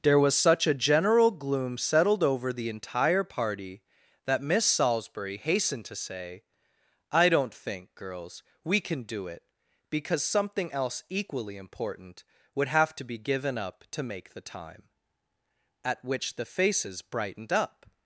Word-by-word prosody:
There 145 -1 +7
was 140 -1 +5
such 165 +4 +6
a 155 - +4
general 160 - +5
gloom 140 - -3
settled 175 - +4
over 130 -1 +1
the 120 -2 -5
entire 125 - +1
party 105 - -5 0.4
that 135 0 +1
Miss 175 +10 +2
Salisbury 100 -4 +1
hastened 145 - 0
to - - -11
say, 90 -1 -8 0.7
"I 170 +3 +7
don't 135 -9 +2
think, 95 -2 -9
girls, 90 -2 -11 0.2
we 190 +6 +2
can 165 -7 -5
do 105 -4 -7
it, 85 - -12 0.5
because 155 0 -1
something 200 -4 0
else 130 -3 -3
equally 140 - -5
important 95 -1 -10 0.3
would 140 +1 +1
have 155 0 +3
to 140 - -9
be 120 -3 -9
given 135 +1 -2
up 95 -3 -8
to 155 - -4
make 105 -9 -9
the - - -14
time." - - -14 1.0
At - - -2
which 130 +1 -3
the 120 - -6
faces 150 - 0
brightened 105 +3 -6
up. - - -1
135 Hz, 155 wpm, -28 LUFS, 105-160 Hz, 1.0 s, There